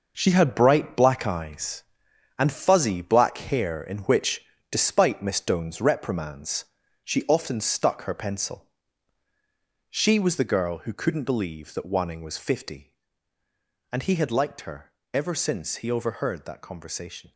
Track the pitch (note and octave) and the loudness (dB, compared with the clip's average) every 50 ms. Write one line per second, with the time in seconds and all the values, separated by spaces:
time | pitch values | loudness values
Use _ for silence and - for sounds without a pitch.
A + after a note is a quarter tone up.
0 | _ _ _ - - F#3+ F3 F#3 F3 C3 - - A#2 C3 C#3+ D#3 - - - - | _ _ _ 0 2 4 6 6 6 4 6 6 8 8 8 6 2 -2 2 4
1 | B2 C3 C3 - - A2 F2+ E2+ D#2+ D2+ D2 - - - - - _ _ _ _ | 4 4 4 2 -2 -4 -4 -4 -6 -8 -10 -10 -10 -10 -10 -12 _ _ _ _
2 | _ _ _ _ _ _ _ - C3 D3 - - - - F#3+ F#3 C#3+ A2 F#2+ F2 | _ _ _ _ _ _ _ 0 0 0 0 0 4 4 4 6 4 0 -2 -4
3 | F2 _ G#2+ A#2+ A#2+ - - - - - C#3+ B2+ G2+ E2+ D#2+ D#2 - - G2+ G#2 | 0 _ 6 6 6 4 0 -10 -6 -4 -2 -2 0 -2 -4 -6 -6 -8 -8 -6
4 | G2 - B2+ G#2+ - - - - _ _ _ _ _ _ - A2 - - - - | 2 2 2 2 2 -2 -6 -6 _ _ _ _ _ _ -4 -2 -2 2 4 4
5 | F#3+ D3 A2 - G2+ G2+ F#2 - _ - F#2+ E2+ E2 E2 D#2 - A2 C#3 D3+ - | 4 4 2 -2 -4 -4 -4 -2 _ 0 0 0 -2 -6 -6 0 2 2 2 0
6 | - - G2 E2+ D#2 D2+ C#2+ C#2 D2 - - - - _ _ _ _ _ _ _ | -2 -4 -4 -4 -4 -6 -10 -12 -10 -8 -8 -8 -10 _ _ _ _ _ _ _
7 | _ - - C3 - - D3+ E3 - - C3+ A2 - - - - - B2+ - - | _ -2 -2 -2 2 2 2 2 2 -4 -6 -4 -2 -4 -2 0 0 0 0 0
8 | - - F2 - - G2+ G2 F#2+ - - - - _ _ _ _ _ _ _ _ | -8 -8 -6 -4 -4 -6 -4 -4 -6 -8 -8 -12 _ _ _ _ _ _ _ _
9 | _ _ _ _ _ _ _ _ _ _ _ _ _ _ _ _ _ _ - - | _ _ _ _ _ _ _ _ _ _ _ _ _ _ _ _ _ _ -6 0
10 | - G#3+ A3 G#3+ F#3+ F3+ E3 - B2+ - G#2+ F#2+ F2+ F2 E2+ E2 - A2+ G2+ - | 2 4 4 4 4 2 2 0 0 2 2 2 2 0 -4 -6 -6 -8 -8 -2
11 | - E3+ D#3 D#3 B2+ C#3 C3 A2+ G2 E2+ D#2+ D#2 D#2 - - - - F2+ F#2+ F#2 | -2 -2 0 0 -2 -2 -2 -2 -2 -4 -6 -10 -14 -10 -10 -10 -6 0 0 0
12 | F2+ E2+ E2 E2 D#2+ D#2+ - - - - C3 - - - D2 C#2+ D2 _ _ _ | 0 0 -6 -10 -10 -10 -10 -8 -2 -4 -4 -4 -4 -14 -14 -14 -16 _ _ _
13 | _ _ _ _ _ _ _ _ _ _ _ _ _ _ _ _ _ _ - B2+ | _ _ _ _ _ _ _ _ _ _ _ _ _ _ _ _ _ _ -6 -4
14 | - - F#3+ D#3+ D#3+ - A#2 B2+ C#3+ D3 - - - - D2 C#2+ - _ _ _ | 0 0 0 0 0 0 2 0 0 0 -4 -12 -12 -12 -12 -12 -16 _ _ _
15 | _ _ - C3+ D3+ F3 E3 - - - B2+ F#2 D#2+ - - - - A#2 A#2+ A#2 | _ _ -4 -2 -2 -2 -4 -2 -2 -2 -4 -4 -6 -8 -10 -6 -4 -2 -2 0
16 | A2 A#2 A2 - C#3+ B2+ F#2+ D#2 - - D2+ - - - F#2+ E2+ E2 D#2+ - - | -2 -4 -4 -2 -4 -4 -4 -6 -10 -14 -14 -14 -12 -12 -12 -12 -10 -10 -10 -10
17 | F2+ E2 - - - E2 _ | -10 -12 -14 -16 -18 -20 _